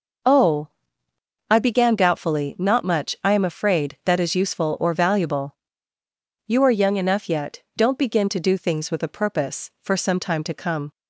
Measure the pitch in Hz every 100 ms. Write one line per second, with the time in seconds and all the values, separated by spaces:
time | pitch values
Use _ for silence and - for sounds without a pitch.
0 | _ _ 254 277 190 147 151 _ _ _
1 | _ _ _ _ _ 220 233 220 240 220
2 | 180 170 170 151 143 - 190 233 180 165
3 | - - 196 208 180 - 208 170 143 -
4 | - 180 170 180 190 - 156 151 170 165
5 | 180 208 165 143 139 _ _ _ _ _
6 | _ _ _ _ - 240 269 214 196 202
7 | 185 202 - 156 147 - _ - 233 269
8 | 262 220 196 185 175 185 - 156 156 160
9 | 156 - 208 - 139 - - _ - 190
10 | - 180 - 160 156 160 175 160 147 _